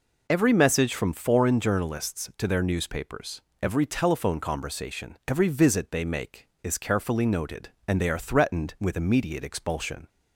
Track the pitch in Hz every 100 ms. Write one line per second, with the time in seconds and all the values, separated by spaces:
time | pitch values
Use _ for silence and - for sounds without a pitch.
0 | _ _ _ 175 233 220 139 - 127 -
1 | 95 80 - 123 123 123 110 95 82 73
2 | - - - - 101 92 90 87 - 76
3 | - - - - _ _ - 123 147 -
4 | 175 165 101 80 82 73 71 - 64 -
5 | - - - 156 190 135 156 98 - 82
6 | 82 78 60 - _ _ 90 - - 101
7 | - 117 117 92 76 64 - _ - 95
8 | 87 82 - 131 143 87 76 - 95 87
9 | 85 123 95 78 73 - - 80 - -
10 | 87 _ _